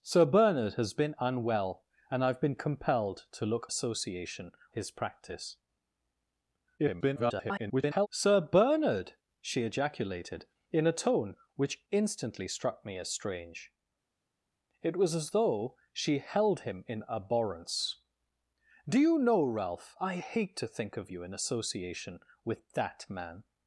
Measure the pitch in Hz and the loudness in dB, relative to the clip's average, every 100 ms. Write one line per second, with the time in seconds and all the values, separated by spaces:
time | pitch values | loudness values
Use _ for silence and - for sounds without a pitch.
0 | - 180 156 190 220 147 107 - 107 - | 4 6 8 8 6 4 0 0 -2 0
1 | 151 151 123 127 113 110 95 90 _ _ | -2 0 -2 0 2 2 0 -4 _ _
2 | _ 131 131 131 151 135 151 143 - 127 | _ 2 2 2 0 0 -4 -2 0 2
3 | 104 92 - - 107 113 - - 123 110 | 0 -4 -14 -4 -2 -2 -2 -4 -4 -4
4 | - 90 87 - 87 _ - - 95 - | -6 -6 -8 -10 -14 _ -10 -8 -8 -6
5 | 107 - - 87 - - _ _ _ _ | -8 -8 -14 -12 -12 -16 _ _ _ _
6 | _ _ _ _ _ _ _ _ 147 87 | _ _ _ _ _ _ _ _ -2 0
7 | 139 135 120 101 110 101 107 127 147 170 | -2 0 -2 -2 -4 -4 0 0 0 0
8 | 208 - 202 202 156 175 240 311 294 104 | 0 0 4 4 6 6 6 4 2 0
9 | 90 _ _ _ - 135 113 135 143 - | -4 _ _ _ -4 -2 0 0 -2 -2
10 | 98 90 - 87 - _ _ 165 160 165 | -4 -4 -8 -12 -14 _ _ 2 4 2
11 | 247 226 101 - _ - 139 - _ 202 | 2 2 0 -8 _ -2 -2 -2 _ 0
12 | 214 - 117 - 92 - 127 - 110 92 | 0 -2 -6 -4 -6 -2 -4 -4 -10 -8
13 | 87 - 104 90 85 82 - _ _ _ | -6 -6 -4 -6 -8 -16 -20 _ _ _
14 | _ _ _ _ _ _ _ _ 170 170 | _ _ _ _ _ _ _ _ -6 0
15 | 185 160 151 208 226 110 120 _ _ - | 2 0 0 2 2 0 -4 _ _ -6
16 | - 143 - 202 214 165 120 95 - 110 | 0 0 0 2 2 0 -4 -8 -6 -8
17 | 110 113 101 120 110 85 82 - - - | -6 -8 0 0 0 -4 -6 -4 -4 -8
18 | _ _ _ _ _ _ _ _ - 226 | _ _ _ _ _ _ _ _ 0 4
19 | 320 330 240 214 139 110 92 87 - - | 6 6 4 4 4 0 -2 -4 -10 -6
20 | 185 180 - 233 196 - 117 - 104 - | -4 -4 -4 -2 -2 -4 -8 -6 -6 -6
21 | 92 90 90 98 - 120 - 104 90 87 | -8 -10 -8 -6 -4 -2 -4 -6 -6 -8
22 | - 87 - _ 113 110 _ - 107 - | -10 -14 -18 _ -6 -6 _ -4 -4 -6
23 | - 95 85 87 - _ | -12 -10 -10 -14 -20 _